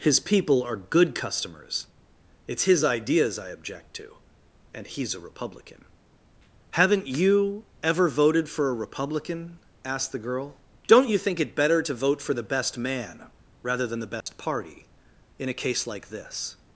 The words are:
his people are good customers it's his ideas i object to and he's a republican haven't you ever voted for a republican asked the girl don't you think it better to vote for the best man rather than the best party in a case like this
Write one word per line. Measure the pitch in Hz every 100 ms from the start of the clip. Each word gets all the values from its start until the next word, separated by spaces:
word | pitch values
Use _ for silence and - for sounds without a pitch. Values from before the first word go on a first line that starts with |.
his | 160 135
people | - 202 151 135
are | 120 107
good | 92 165 170
customers | 120 113 - 92 78 65 - - _ _ _ - _ -
it's | 123
his | 190 170
ideas | 143 120 110 160 123 98
i | 92
object | 82 - 87 - -
to | 78 - _ _ _ _ _
and | 113 -
he's | - 117
a | 95
republican | 85 - 120 - - - - - _ _ _ - _ _ _
haven't | 151 180 196
you | 139 131 190 202 202 202 - -
ever | 160 165 175
voted | 127 151 160 156
for | - 139
a | 120
republican | 104 - 143 151 - 170 170 170 _ _
asked | 131 135 -
the | 120
girl | 113 127 143 - _ _ -
don't | 233 269
you | 208
think | 202 165
it | 131
better | - 147 165
to | 151
vote | 120 135 147
for | -
the | 147 113
best | 135 120 -
man | 123 131 98 78 - _ - -
rather | 123 127
than | 120 113
the | 110 113
best | - -
party | 165 135 85 73 - - _ _ _ -
in | 131
a | 127
case | 131 120
like | 120 101 -
this | 107 - - - - _